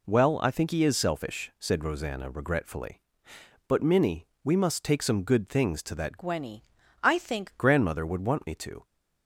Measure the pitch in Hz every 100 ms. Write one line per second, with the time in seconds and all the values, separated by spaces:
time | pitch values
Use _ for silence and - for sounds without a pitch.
0 | - 110 135 156 131 - 160 170 156 123
1 | 92 76 - - - _ - 90 78 71
2 | 73 67 65 67 73 85 - 78 57 -
3 | _ _ _ - - _ _ 131 151 185
4 | 127 78 _ _ 135 185 180 - - 147
5 | - 104 92 123 98 135 117 78 - 80
6 | 76 - 180 170 127 107 _ _ _ _
7 | 254 339 - 220 185 - 123 143 92 78
8 | 80 90 98 147 - 78 - - _ _
9 | _ _